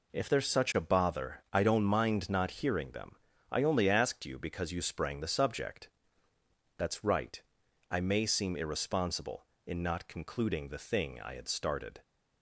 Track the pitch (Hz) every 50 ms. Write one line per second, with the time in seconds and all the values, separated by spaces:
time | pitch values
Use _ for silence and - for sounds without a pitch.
0 | _ _ - - 113 - 147 139 131 - - 135 131 - - 98 82 - 98 92
1 | 90 90 82 71 65 64 - - _ _ - 98 101 110 110 113 104 101 104 110
2 | 113 110 107 101 90 95 98 92 92 92 - - - 139 107 82 71 65 - 60
3 | 50 50 - _ _ _ _ _ _ _ - 123 131 156 160 123 101 95 101 110
4 | 123 - - _ - 71 65 65 - 80 - - 90 82 90 87 82 - - -
5 | 78 71 71 71 78 - - - 139 135 113 - 62 50 - - - - _ _
6 | _ _ _ _ _ _ _ _ _ _ _ _ _ _ _ - 90 82 - -
7 | - 104 95 76 62 - - - _ _ _ _ _ _ _ _ _ _ - 90
8 | 90 92 101 107 110 104 - - 101 92 90 73 80 76 76 - - - - 95
9 | 90 87 87 - 73 - - - _ _ _ _ _ - 87 87 85 87 85 85
10 | - - - 87 78 - - - 117 107 87 78 71 69 73 71 - - - 104
11 | 82 69 64 58 50 57 65 64 62 - - - - 80 73 69 60 55 - -
12 | _ _ _ _ _ _ _ _